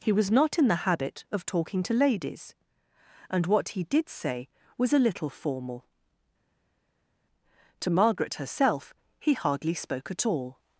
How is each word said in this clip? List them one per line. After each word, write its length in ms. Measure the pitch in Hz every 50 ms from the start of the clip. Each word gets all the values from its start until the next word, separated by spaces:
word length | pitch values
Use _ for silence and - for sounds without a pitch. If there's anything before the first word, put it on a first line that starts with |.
He 100 | - 220
was 200 | 202 202 208 196
not 260 | 214 254 311 302 -
in 100 | - 285
the 200 | 226 175 165 -
habit 380 | 196 175 - 135 139 _ - - _
of 140 | - 190 -
talking 380 | - - 175 165 - - 185 185
to 100 | - -
ladies; 600 | 240 277 285 233 190 - 135 - 151 - - _ _ _ _ _ _ _ _ _ _ _ _ - - - _
and 160 | - 180 170
what 240 | 170 202 196 185 -
he 140 | - 196 170
did 260 | _ 269 311 320 -
say 400 | - - - 147 127 123 127 _ _ _ _ _ _
was 160 | - 247 233 294
a 60 | 285
little 300 | 254 226 175 - 160 143
formal. 560 | - - - 156 135 131 127 127 123 120 _ _ _ _ _ _ _ _ _ _ _ _ _ _ _ _ _ _ _ _ _ _ _ _ _ _ _ _ _ _ _ _ _ _ _ _ _ _ _ _
To 100 | - 180
Margaret 460 | 170 175 208 233 208 - 147 - -
herself 580 | - 156 - - - 285 240 160 139 - - - _ _ _ _ _
he 140 | - 302 277
hardly 400 | - - 151 143 139 - 160 170
spoke 380 | - - _ 135 127 - -
at 160 | 185 - -
all. 360 | 233 180 139 127 127 127 _ _ _ _